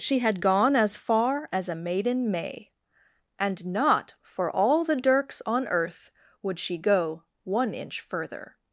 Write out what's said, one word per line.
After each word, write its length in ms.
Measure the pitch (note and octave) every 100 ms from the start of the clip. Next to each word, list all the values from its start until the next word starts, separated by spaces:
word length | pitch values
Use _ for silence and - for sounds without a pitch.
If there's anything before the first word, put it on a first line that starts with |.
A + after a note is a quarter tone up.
She 160 | - C4+
had 240 | A#3+ F#3+
gone 340 | G3 F#3+ A#3+
as 220 | C#4 G#3+ -
far 500 | - A3 A#3+ C#4+ D4+
as 160 | F#3+ F3+
a 80 |
maiden 560 | E3 E3+ F#3 G#3+ B3+ A#3+
may, 400 | F3 E3 - - _ _ _ _ _ _ _
and 280 | G3 F#3+
not 500 | F3+ F#3 D4 F3 - -
for 280 | _ - F3
all 360 | - G#3+ D#4
the 100 | D#4+
Dirks 460 | C#4+ C4 C4 C#4 -
on 220 | - A#3+ B3+
earth 420 | E3+ E3 - - _ _ _
would 160 | G3 E3+
she 200 | - E3+
go 480 | F#3+ G3 E3 D#3+ _ _
one 320 | - G#3 B3
inch 240 | A#2 C3 -
further. 560 | - F3 D#3+ - - _ _